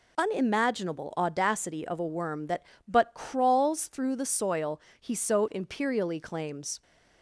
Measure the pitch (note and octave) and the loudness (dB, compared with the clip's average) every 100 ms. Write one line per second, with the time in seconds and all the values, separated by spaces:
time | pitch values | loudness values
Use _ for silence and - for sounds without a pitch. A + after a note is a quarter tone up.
0 | _ - F#4+ A4 B3 G#3 A#3+ A3 F#3 C#3+ | _ -2 0 2 2 4 2 0 -6 -6
1 | C#3+ - F3 E3 F#3+ G#3+ - D#3+ - E3 | -6 -2 0 2 2 0 -4 -6 -6 -4
2 | E3+ D#3+ E3 D3+ D3+ F3 - - - A#3 | -4 -2 -4 -4 -4 -4 -6 -20 2 4
3 | - - - C4 B3+ B3+ C#4+ D#4 - - | 4 -4 -6 2 6 6 4 0 -6 -4
4 | C4 B3+ C4+ - G3+ E3 D3+ D3+ - _ | -2 -2 -2 0 0 0 -2 -6 -12 _
5 | - A3 - G#3+ G#3 F#3+ F#3 - C#4 A#3+ | -6 -4 2 2 2 -2 -8 -4 0 0
6 | F3 D#3+ - E3 D3+ C#3+ D3 - _ _ | 0 -2 -6 -6 -6 -6 -8 -10 _ _
7 | _ _ | _ _